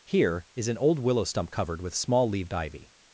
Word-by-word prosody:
Here 85 - +2
is 120 -3 -3
an 120 -1 -1
old 150 +5 +4
willow 125 -1 +2
stump - - -3
covered 85 +1 -4
with 90 -1 -7
small 125 -1 +3
leaved 95 -4 -4
ivy. 75 -4 -7
115 Hz, 210 wpm, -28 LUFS, 85-125 Hz, -, old